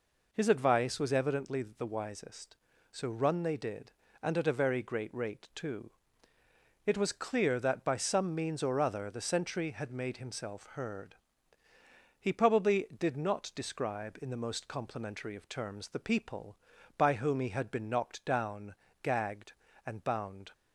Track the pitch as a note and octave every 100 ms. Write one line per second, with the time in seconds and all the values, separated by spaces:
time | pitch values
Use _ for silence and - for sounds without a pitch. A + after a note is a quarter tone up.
0 | _ _ _ - G#3+ D#3 C3+ A#2 B2 -
1 | C#3 C3+ C3+ C#3 C3 C3+ G#2+ G#2+ A#2+ A2
2 | G#2+ G2+ - - - - _ _ _ -
3 | C3 A2+ C#3 F3 E3 D3+ A#2 G#2 - _
4 | _ _ D3+ E3+ D#3 B2 C3+ B2+ A#2 A#2
5 | G#2+ B2 A#2 G#2 - - D#3+ A2 - _
6 | _ _ _ _ _ _ _ _ - G3+
7 | G3+ - - B3+ E3+ B2 B2+ C3 - C3
8 | - G3 F#3+ D#3+ D#3+ D#3 C#3 C3 C#3+ A2
9 | G2+ A#2 - F3 F3 F3 D#3+ A2 C#3 B2+
10 | B2+ - C3 - A2+ G2+ - - A#2+ G2+
11 | G2+ - _ _ _ _ _ _ - -
12 | _ _ G3 F3+ A3+ A3 G3+ G3+ - C3
13 | E3+ C3+ E3+ G3+ - - - - A#2 G#2
14 | G#2+ - C3+ B2 A#2 A2 - C#3+ A2+ B2
15 | A2 G#2 A2 G2+ - - G#2+ G2+ - -
16 | - A3+ - A2+ G#2 - _ - - -
17 | C#3+ B2 D3+ C3+ B2+ A2 A#2+ A#2+ G#2+ A#2+
18 | A#2 - - B2 A2 G#2 G#2 - _ _
19 | C#3+ A#2+ G#2+ G#2 - - _ - - A2
20 | B2 A2+ G2+ F#2+ G2 _ _